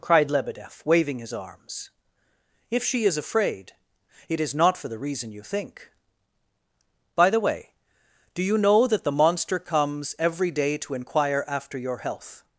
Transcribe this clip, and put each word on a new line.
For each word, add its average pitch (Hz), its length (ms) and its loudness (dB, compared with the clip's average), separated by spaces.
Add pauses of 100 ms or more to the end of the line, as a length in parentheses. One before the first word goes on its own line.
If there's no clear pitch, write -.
cried 156 280 4
Lebedeff, 117 560 -4
waving 147 340 2
his 117 120 -12
arms; - 600 -12 (760)
"if 240 140 0
she 233 220 -2
is 165 120 4
afraid, 143 560 -2 (540)
it 160 120 -4
is 151 140 -2
not 170 240 4
for - 100 -10
the 113 120 -8
reason 127 320 -8
you 104 120 -14
think. - 480 -8 (1200)
By 175 140 6
the 220 100 2
way, 110 320 -2 (640)
do 175 100 -4
you 202 140 0
know 208 300 6
that 214 160 0
the 147 80 0
monster 170 480 2
comes 147 580 -2
every 165 340 0
day 143 260 0
to - 160 -8
inquire 143 540 -2
after 139 300 -6
your 127 200 -6
health?" - 460 -10 (140)